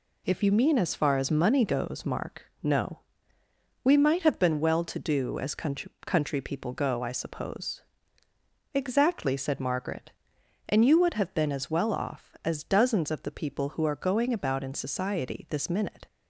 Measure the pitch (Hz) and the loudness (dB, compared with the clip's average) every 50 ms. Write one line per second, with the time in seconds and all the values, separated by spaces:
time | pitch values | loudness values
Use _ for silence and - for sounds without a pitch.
0 | _ _ _ _ _ - 185 - 202 202 202 214 254 311 311 247 180 - - - | _ _ _ _ _ -4 -2 0 2 2 4 4 4 4 4 2 0 0 -2 0
1 | 156 147 139 135 135 - 151 151 160 202 262 285 226 - 139 135 - - 135 135 | 0 2 2 2 2 2 2 2 4 4 4 2 2 2 0 -2 -2 -4 -6 -6
2 | - 139 131 - - - _ - - _ _ _ - 147 147 127 104 - 160 - | -6 -4 -4 -4 -6 -8 _ -16 -20 _ _ _ -2 0 2 2 0 -2 -8 -12
3 | _ _ _ _ _ _ _ _ _ _ _ _ _ _ _ _ _ 262 285 285 | _ _ _ _ _ _ _ _ _ _ _ _ _ _ _ _ _ 4 6 6
4 | 285 302 320 370 - 320 - - 185 165 156 147 147 160 160 165 170 - - 165 | 6 4 2 4 2 2 2 4 2 2 2 2 2 2 2 2 0 -2 -6 -6
5 | - - 151 139 127 120 117 - - 147 - - - 151 139 - - - _ _ | -2 0 0 0 0 -2 -2 -4 -4 -6 -6 -6 -4 -4 -4 -6 -8 -14 _ _
6 | - - - 165 147 - - 139 - - 143 135 - 123 127 - 143 135 127 120 | -6 0 0 0 0 0 -4 -4 -4 -4 -8 -6 -6 -8 -4 -2 -2 -2 0 -2
7 | 123 120 131 - - - - - - - - - - - - - _ _ _ _ | -4 -4 -6 -6 -8 -10 -8 -8 -8 -6 -6 -8 -10 -10 -12 -12 _ _ _ _
8 | _ _ _ _ _ _ _ _ _ _ _ _ _ _ _ 277 269 262 233 277 | _ _ _ _ _ _ _ _ _ _ _ _ _ _ _ -4 -4 0 2 4
9 | 285 339 349 - - - 135 139 - - 139 135 131 127 127 127 - - - - | 4 4 2 0 -2 -2 -2 0 -2 -4 -4 -2 -2 -2 -2 -2 -4 -6 -10 -10
10 | _ - _ _ _ _ _ _ _ _ _ _ _ - - 214 226 262 311 339 | _ -20 _ _ _ _ _ _ _ _ _ _ _ 0 2 4 6 6 6 6
11 | 359 349 - 220 190 - _ 156 156 147 139 135 131 - 156 165 202 233 196 - | 4 2 2 0 -2 0 _ 0 0 0 0 -4 -4 -2 0 0 0 0 -2 -2
12 | - - - - - _ - - - 170 160 156 - _ 196 196 240 254 - 185 | -4 -6 -8 -14 -18 _ -20 -6 -4 -2 -2 -2 -2 _ 4 4 4 4 2 0
13 | 156 - 160 - - - - - 160 139 - - 139 143 - - 156 151 147 139 | 0 0 -4 -4 -6 -10 -6 -6 -6 -6 -2 -2 -4 -2 -2 -2 -2 -2 -2 -2
14 | - 185 196 226 240 254 247 202 - 135 131 135 143 135 135 - - 143 - - | -2 0 0 0 0 0 -2 -2 -2 -2 -2 -2 -4 -6 -6 -8 -8 -8 -6 -4
15 | 185 196 208 175 131 - - - - _ - 147 - - 170 202 208 - _ - | -4 -2 -2 -2 -2 -4 -6 -10 -6 _ -4 -4 -2 -2 -2 -2 -2 -4 _ -12
16 | - _ _ _ _ | -20 _ _ _ _